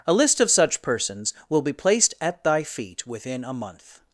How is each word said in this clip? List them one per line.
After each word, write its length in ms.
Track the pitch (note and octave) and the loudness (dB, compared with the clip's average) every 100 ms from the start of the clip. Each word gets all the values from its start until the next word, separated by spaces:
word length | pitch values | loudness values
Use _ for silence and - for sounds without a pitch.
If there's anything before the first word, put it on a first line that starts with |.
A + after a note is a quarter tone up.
| - | 2
A 60 | |
list 260 | F#3+ D4 - | 4 4 4
of 120 | A#3 | 2
such 300 | - D#3+ - | 4 2 0
persons 520 | - A#2 - G2+ G#2+ - - | -4 -4 -4 -6 -8 -8 -2
will 120 | D#3 | 0
be 120 | C#3+ | 0
placed 400 | C#3 F#3 A3+ - - | -2 0 2 2 0
at 240 | D#3+ F3 | -6 -2
thy 200 | D#3+ D#3 | 0 0
feet 440 | D3+ - G2+ F2+ B2 | -2 -10 -10 -12 -12
within 380 | A2+ B2+ B2+ | -12 -8 -10
a 100 | B2+ | -8
month." 460 | C3 G#2 F2 - - _ | -10 -10 -14 -20 -20 _